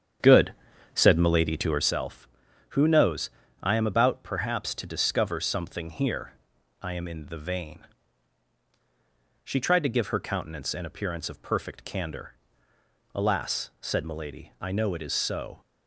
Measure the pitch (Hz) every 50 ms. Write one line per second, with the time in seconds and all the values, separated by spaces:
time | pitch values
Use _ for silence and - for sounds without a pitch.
0 | _ _ _ _ - 131 135 98 80 - - _ - - - - - - _ -
1 | - 101 87 82 85 85 82 82 82 80 82 - - 87 76 73 - - 85 76
2 | 65 67 - - - _ _ _ _ _ _ _ _ _ - 139 147 160 160 156
3 | 127 90 76 73 - - _ _ _ _ _ _ - 95 107 113 110 110 95 113
4 | 120 131 - - - - 101 90 98 110 120 107 - - - - - 87 82 -
5 | - - - 117 110 98 85 80 - - - 95 87 80 - 87 82 82 80 -
6 | 135 123 82 65 - - - _ _ _ _ _ _ _ _ _ 87 90 90 87
7 | 85 85 85 80 76 76 82 78 76 87 92 92 82 76 78 - - - - _
8 | _ _ _ _ _ _ _ _ _ _ _ _ _ _ _ _ _ _ _ _
9 | _ _ _ _ _ _ _ _ _ - - 135 - - 180 180 147 131 110 123
10 | 107 - - 101 - - 101 92 - 78 80 76 67 - - 82 87 78 - -
11 | 104 92 85 82 - - 73 - - - 113 98 - - - - - - - 98
12 | 87 80 73 64 50 - _ _ _ _ _ _ _ _ _ _ _ _ _ _
13 | _ _ - 101 101 104 98 85 - - - - - - _ _ - - - 92
14 | 76 80 78 78 78 73 71 71 69 - _ _ 92 95 98 104 110 104 87 80
15 | 78 73 - - - - 101 85 62 52 52 - _ _ _ _ _